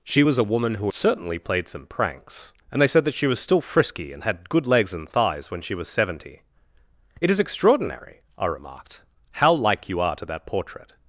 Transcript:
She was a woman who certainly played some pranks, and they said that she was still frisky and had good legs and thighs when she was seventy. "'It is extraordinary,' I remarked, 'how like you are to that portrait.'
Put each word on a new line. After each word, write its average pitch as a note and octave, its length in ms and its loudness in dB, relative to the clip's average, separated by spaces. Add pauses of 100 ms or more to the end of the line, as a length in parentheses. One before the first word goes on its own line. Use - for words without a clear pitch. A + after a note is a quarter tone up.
She C#3+ 200 2
was D3 160 4
a A#2+ 60 2
woman A2+ 320 0
who G2+ 160 -2
certainly E2+ 460 -2
played F2+ 280 -4
some C#2 200 -12
pranks, - 640 -6 (180)
and C#3 100 -2
they C#3+ 60 8
said D3+ 180 4
that C#3 100 -2
she - 120 -2
was B2+ 140 0
still F3+ 200 4
frisky - 520 0
and C#2+ 100 -14
had F2+ 260 -4
good D#3 180 2
legs A#2 280 2
and D#2+ 140 -8
thighs E2+ 420 0
when F2+ 100 -6
she G2 140 -6
was E2+ 140 -6
seventy. F2+ 540 -4 (800)
"'It E3+ 100 2
is G3 100 2
extraordinary,' F3 800 0 (180)
I F#2+ 80 -2
remarked, C#2 560 -8 (300)
'how D#3 200 4
like A2 360 0
you F2+ 100 -4
are F2 160 0
to E2+ 120 -12
that D#2+ 200 -10
portrait.' - 480 -6 (140)